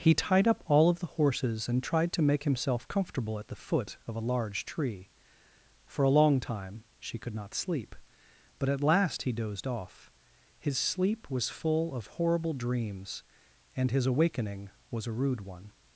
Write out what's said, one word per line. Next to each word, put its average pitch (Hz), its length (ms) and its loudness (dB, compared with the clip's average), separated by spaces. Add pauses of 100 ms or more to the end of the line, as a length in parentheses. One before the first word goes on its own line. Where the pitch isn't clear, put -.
He 160 140 8
tied 190 320 2
up - 180 2
all 156 240 6
of 175 80 2
the - 80 -6
horses 131 640 0
and 123 140 2
tried 170 300 0
to 165 100 2
make 143 200 2
himself 131 440 0
comfortable 113 500 -2
at 104 120 -10
the 104 60 -8
foot - 420 -2 (100)
of 113 80 -6
a 113 40 -2
large 113 460 -2
tree. 110 460 -4 (720)
For - 160 -4
a 139 80 6
long 147 300 6
time 104 460 -6 (140)
she - 200 -8
could 107 160 -6
not 104 180 -8
sleep, - 420 -4 (640)
but 135 100 -2
at 139 140 0
last 160 400 2
he 127 100 -2
dozed 107 360 -4
off. 113 420 -8 (480)
His 143 220 -2
sleep 196 500 -2
was 127 200 -2
full 160 440 -2
of 120 140 -6
horrible 170 460 0
dreams, 120 680 -4 (540)
and 127 160 0
his 131 160 2
awakening 113 640 0 (180)
was 113 160 -4
a 117 60 -4
rude 123 300 -2
one. 95 300 -12 (240)